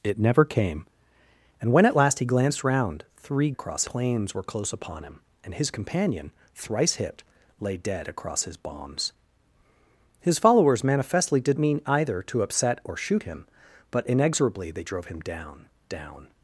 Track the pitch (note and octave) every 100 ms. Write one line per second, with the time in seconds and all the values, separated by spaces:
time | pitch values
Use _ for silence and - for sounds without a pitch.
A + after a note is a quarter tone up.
0 | G#2 G#2 G#2+ B2 D3+ - F#2+ D#2 - _
1 | _ _ _ _ _ _ A#2 C#3+ A3+ D3
2 | C#3 - B2 B2+ C3+ - C3+ C3 A2 D#2
3 | - _ - C#3 D3 C3 - D#2 - B2
4 | B2 A#2 G2 F#2+ - A2 G2+ A2 - D#2+
5 | - - _ _ - - D3 - G2 E3+
6 | G3 F#2 - _ _ - - A2 - -
7 | F2+ - _ _ _ _ G2+ F#2 G2+ F#2
8 | D2+ - - D#2+ - D#2 D2+ C#2+ C#2+ D2
9 | - _ _ _ _ _ _ _ _ _
10 | _ _ F3 E3 A3 A#3+ D3 A#2+ C3+ C#3
11 | B2+ F3+ F3 C#3 C3+ C#3+ D3+ D3 - D3
12 | D3 F#2 - A#2+ G2 - B2 A#2+ - E2+
13 | - G3+ - D#2+ - _ - - _ A#2+
14 | A#2+ B2+ D3+ D3+ B2+ G2 E2+ D#2+ E2+ F#2
15 | - D#2+ E2 E2 D2+ C#2+ - _ _ E2+
16 | D2+ C#2+ C2 _